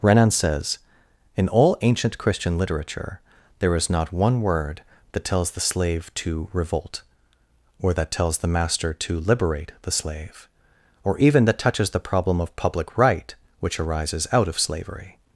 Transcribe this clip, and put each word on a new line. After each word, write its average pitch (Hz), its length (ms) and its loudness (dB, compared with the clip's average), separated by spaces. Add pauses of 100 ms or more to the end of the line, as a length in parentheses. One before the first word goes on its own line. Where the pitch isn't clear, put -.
Renan 110 300 8
says: 78 480 -2 (560)
In 95 120 2
all 135 340 4
ancient 117 360 0
Christian 87 400 0
literature 80 640 -6 (380)
there 87 160 2
is 80 120 0
not 82 240 0
one 110 300 2
word 80 400 -2 (300)
that - 140 -6
tells 90 260 0
the - 80 -12
slave 85 560 -2
to 80 380 -4
revolt, 82 500 -4 (760)
or 92 140 0
that 82 160 -2
tells 82 300 -2
the - 80 -2
master 85 460 -2
to - 260 -6
liberate 82 540 -2 (100)
the - 80 -6
slave, - 580 -8 (540)
or 98 160 -2
even 143 260 6
that 110 140 2
touches - 320 0
the 90 80 -2
problem 87 420 0
of 85 140 -6
public - 420 -4
right 113 380 0 (240)
which - 200 -4
arises 78 520 -4
out 117 160 4
of 80 100 -4
slavery. 92 600 -6 (160)